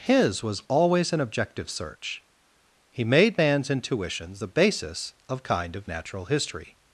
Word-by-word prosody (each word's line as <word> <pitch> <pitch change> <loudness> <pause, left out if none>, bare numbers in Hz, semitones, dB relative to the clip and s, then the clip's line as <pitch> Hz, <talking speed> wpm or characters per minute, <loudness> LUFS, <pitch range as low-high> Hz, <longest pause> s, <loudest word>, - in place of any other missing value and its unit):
His 255 -1 +4
was 105 -3 -5
always 175 +4 +4
an 165 - +2
objective 115 -6 -4
search. - - -7 0.7
He 120 - -4
made 170 - +6
man's 145 -4 +3
intuitions 100 -8 -4
the - - -7
basis 200 +5 +1
of 130 -1 -6
kind 85 -6 -2
of 100 0 -11
natural 90 +2 -8
history. 150 +1 -3
140 Hz, 145 wpm, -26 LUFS, 100-170 Hz, 0.7 s, made